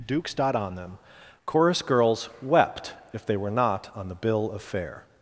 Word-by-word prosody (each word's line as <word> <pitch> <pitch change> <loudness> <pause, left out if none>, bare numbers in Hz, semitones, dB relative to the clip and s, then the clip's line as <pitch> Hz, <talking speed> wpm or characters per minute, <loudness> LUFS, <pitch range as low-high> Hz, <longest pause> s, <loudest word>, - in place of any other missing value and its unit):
Dukes 145 +8 -3
dot 135 -2 +1
on 100 -5 -3
them; 90 +1 -13 0.5
chorus 170 +2 +4
girls 115 -5 +2
wept 145 +6 +2 0.2
if - - -10
they 110 - 0
were 100 +1 -4
not 110 -3 0
on 100 -3 -10
the 90 - -10
bill 110 +3 -1
of - - -10
fare. - - -8
115 Hz, 185 wpm, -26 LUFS, 100-135 Hz, 0.5 s, chorus